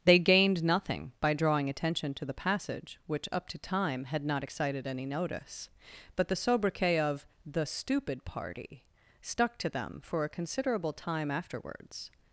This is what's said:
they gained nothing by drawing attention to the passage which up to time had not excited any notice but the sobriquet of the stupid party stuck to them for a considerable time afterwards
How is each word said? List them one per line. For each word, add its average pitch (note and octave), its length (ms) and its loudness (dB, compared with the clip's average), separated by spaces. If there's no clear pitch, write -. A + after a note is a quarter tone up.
they F3+ 120 10
gained F#3 460 6
nothing D#3+ 480 0
by D3+ 120 4
drawing D3 360 2
attention D3+ 460 -2
to - 100 -8
the C3 80 -6
passage - 720 -4
which D3+ 260 -4
up - 180 -4
to - 80 -10
time D3+ 480 -2
had C#3+ 200 -4
not C#3+ 180 0
excited C#3 460 -4
any C3 180 -4
notice - 640 -6
but F3+ 140 2
the F#3 80 0
sobriquet G3 640 2
of D3 280 0
the D3+ 200 0
stupid C4 580 -2
party - 640 -8
stuck - 380 0
to E3 100 -2
them C3 340 -4
for D#3+ 200 -2
a D3+ 60 -2
considerable F3 640 -2
time D#3 380 -2
afterwards - 800 -8